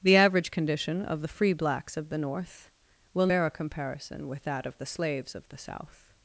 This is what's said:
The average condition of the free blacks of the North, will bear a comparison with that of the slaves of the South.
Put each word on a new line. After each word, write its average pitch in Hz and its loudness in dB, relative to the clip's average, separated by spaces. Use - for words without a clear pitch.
The 190 8
average 190 6
condition 156 -2
of 156 -4
the 156 -6
free 202 2
blacks 147 -2
of 151 -6
the 156 -4
North, 156 -6
will 185 4
bear 180 4
a 151 2
comparison 143 -8
with 135 -8
that 139 -4
of 127 -8
the 135 -10
slaves 147 -4
of - -14
the - -16
South. - -14